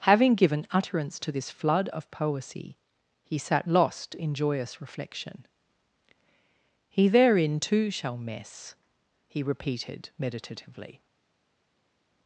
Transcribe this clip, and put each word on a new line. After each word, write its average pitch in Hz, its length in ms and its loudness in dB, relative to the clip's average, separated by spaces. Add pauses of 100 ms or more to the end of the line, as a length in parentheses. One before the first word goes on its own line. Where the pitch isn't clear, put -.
Having 226 320 6
given 151 380 2
utterance 170 480 -2
to - 120 -6
this 139 200 -6
flood 160 380 0
of - 200 -10
poesy, - 680 -6 (480)
he - 140 -6
sat 151 320 0
lost 165 480 2
in 156 180 -4
joyous 143 460 -2
reflection. - 680 -12 (1400)
"He 196 220 4
therein, 190 500 4
too, 214 320 0
shall 127 240 -6
mess," - 600 -12 (520)
he 147 160 -4
repeated 131 760 -6
meditatively. 120 840 -10 (1200)